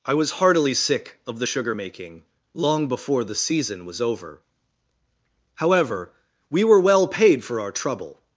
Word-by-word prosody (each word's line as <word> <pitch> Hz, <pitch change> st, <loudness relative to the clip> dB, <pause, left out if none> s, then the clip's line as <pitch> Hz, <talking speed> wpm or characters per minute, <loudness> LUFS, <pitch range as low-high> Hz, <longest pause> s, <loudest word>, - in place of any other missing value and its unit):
I 135 Hz, -, -1 dB
was 155 Hz, -1 st, 0 dB
heartily 165 Hz, -7 st, +3 dB
sick -, -, -1 dB
of 120 Hz, -, -9 dB
the 125 Hz, -, -3 dB
sugar 120 Hz, -2 st, -2 dB
making, 90 Hz, -4 st, -12 dB, 0.3 s
long 150 Hz, 0 st, -1 dB
before 125 Hz, 0 st, -2 dB
the 105 Hz, 0 st, -10 dB
season 115 Hz, -, -2 dB
was 85 Hz, -1 st, -11 dB
over; 115 Hz, -2 st, -5 dB, 1.1 s
however, 160 Hz, -, 0 dB, 0.4 s
we 185 Hz, +6 st, +2 dB
were 215 Hz, -3 st, +7 dB
well 190 Hz, -1 st, +5 dB
paid 415 Hz, -5 st, +4 dB
for -, -, -6 dB
our -, -, -7 dB
trouble. 470 Hz, 0 st, -6 dB
140 Hz, 160 wpm, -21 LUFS, 115-180 Hz, 1.1 s, were